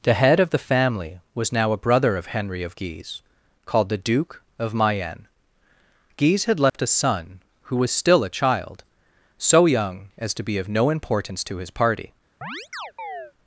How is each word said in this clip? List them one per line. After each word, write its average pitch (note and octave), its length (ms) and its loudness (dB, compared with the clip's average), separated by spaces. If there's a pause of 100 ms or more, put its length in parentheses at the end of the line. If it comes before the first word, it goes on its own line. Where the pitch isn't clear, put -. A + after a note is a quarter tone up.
The A#2 120 4
head C3+ 240 4
of F3+ 100 2
the - 160 -2
family G#2+ 560 -2 (140)
was A#2 160 -4
now A2 200 0
a G#2 120 -4
brother A#2+ 340 2
of E2+ 80 -8
Henry F#2+ 380 -6
of F2 120 -8
Guise, E2 460 -10 (440)
called G#2+ 240 0
the G#2 100 -2
Duke B2 440 -2 (140)
of A2+ 160 -6
Mayenne; G#2 540 -2 (920)
Guise F3 280 2
had G#3+ 140 0
left C3+ 220 2
a B2+ 60 0
son F#2 520 0 (220)
who - 140 -6
was B2 160 2
still E3+ 320 4
a F#2 120 -6
child, A#2 480 -2 (540)
so E3+ 300 6
young G2 500 -2
as A2 160 -6
to A2+ 100 -6
be G2+ 140 -2
of F#2 100 -4
no A2 220 2
importance A2 540 -4
to G2 140 -6
his F2 120 -8
party. - 460 -2 (1300)